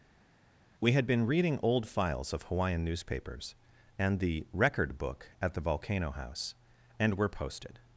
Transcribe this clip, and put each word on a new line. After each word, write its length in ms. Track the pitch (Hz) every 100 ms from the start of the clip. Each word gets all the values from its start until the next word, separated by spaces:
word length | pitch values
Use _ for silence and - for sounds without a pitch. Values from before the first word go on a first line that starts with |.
| _ _ _ _ _ _ - _
We 120 | 117
had 160 | 139 120
been 180 | 120 113
reading 320 | 160 175 139
old 240 | 113 123 107
files 440 | - 90 65 69
of 120 | 82
Hawaiian 400 | - 90 92 85
newspapers 720 | 82 82 - 65 - - - - - - - -
and 220 | 98 98
the 260 | 90 80 -
"Record 440 | 87 131 - 73 67
Book" 360 | 69 65 - -
at 120 | 90
the 60 | 87
Volcano 520 | 80 73 - 98 80
House, 420 | 73 64 65 - - - - - -
and 180 | 107 98
were 100 | 104
posted. 520 | - 69 - - - -